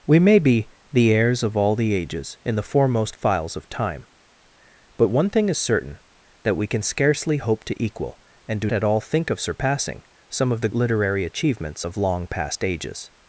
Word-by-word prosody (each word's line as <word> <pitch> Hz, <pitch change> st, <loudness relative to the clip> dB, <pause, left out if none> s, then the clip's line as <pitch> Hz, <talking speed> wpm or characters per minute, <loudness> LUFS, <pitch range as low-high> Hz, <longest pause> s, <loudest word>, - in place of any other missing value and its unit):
We 155 Hz, +3 st, +8 dB
may 205 Hz, +4 st, +8 dB
be 120 Hz, -, +3 dB, 0.2 s
"the 120 Hz, -5 st, +5 dB
heirs 120 Hz, +3 st, +3 dB
of 110 Hz, -1 st, -1 dB
all 105 Hz, +1 st, +3 dB
the 110 Hz, -2 st, 0 dB
ages 90 Hz, -4 st, -5 dB
in 120 Hz, -, -2 dB
the 105 Hz, -, -1 dB
foremost 125 Hz, -5 st, +1 dB
files -, -, -1 dB
of -, -, -11 dB
time," -, -, -5 dB, 0.9 s
but -, -, +5 dB
one 150 Hz, -, +2 dB
thing 215 Hz, 0 st, +2 dB
is 175 Hz, -, 0 dB
certain, 70 Hz, +2 st, -1 dB, 0.4 s
that -, -, +1 dB
we 105 Hz, -, -2 dB
can 110 Hz, +1 st, -2 dB
scarcely 150 Hz, +5 st, +1 dB
hope 110 Hz, -5 st, -1 dB
to -, -, -5 dB
equal, 105 Hz, -, -6 dB, 0.3 s
and 110 Hz, -1 st, -3 dB
do 105 Hz, -, -2 dB
at -, -, 0 dB
all 105 Hz, +1 st, +2 dB
think 160 Hz, +7 st, -1 dB
of -, -, -2 dB
surpassing, 135 Hz, +1 st, -2 dB, 0.3 s
some 130 Hz, -2 st, 0 dB
of 115 Hz, -1 st, -2 dB
the 110 Hz, -, 0 dB
literary 105 Hz, -5 st, +1 dB
achievements 85 Hz, -, -3 dB
of 85 Hz, +4 st, -8 dB
long 90 Hz, -3 st, -1 dB
past -, -, -4 dB
ages. 90 Hz, -4 st, -5 dB
115 Hz, 195 wpm, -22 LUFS, 105-135 Hz, 0.9 s, We